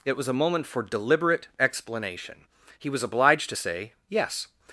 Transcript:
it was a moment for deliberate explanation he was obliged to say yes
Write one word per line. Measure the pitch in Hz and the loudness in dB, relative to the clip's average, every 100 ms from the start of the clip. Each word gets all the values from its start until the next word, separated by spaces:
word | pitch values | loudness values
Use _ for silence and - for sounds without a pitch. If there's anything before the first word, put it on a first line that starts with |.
it | 139 127 | -2 -2
was | 131 | 0
a | |
moment | 127 160 170 | 2 2 0
for | 143 127 | -2 -6
deliberate | 104 110 110 156 170 165 - - | -2 -4 2 2 4 0 -2 0
explanation | 131 - - 113 101 87 - 71 _ _ - - | 0 0 -8 -6 -4 -6 -12 -16 _ _ -20 -10
he | 147 | -4
was | 135 | -4
obliged | 117 113 135 151 - | -2 4 6 6 0
to | |
say | - 92 85 110 _ _ | -4 -4 -4 -8 _ _
yes | 190 135 - - _ - | -4 -2 -6 -10 _ -20